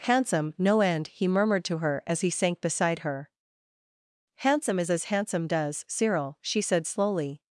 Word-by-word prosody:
"Handsome, 185 -12 +2
no 200 +3 +4
end," 165 -6 +1
he 190 - -2
murmured 195 0 +3
to 170 -3 -1
her 150 -4 -1
as 170 -1 -1
he 180 - +1
sank 175 +1 0
beside 170 0 0
her. 145 -2 -6 1.1
"Handsome 270 - +2
is 175 0 -2
as 170 -2 0
handsome 200 -5 -1
does, 155 -2 -2
Cyril," 160 -11 -1
she 215 - -1
said 175 -5 +1
slowly. 165 -9 -2
175 Hz, 165 wpm, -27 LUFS, 160-200 Hz, 1.1 s, no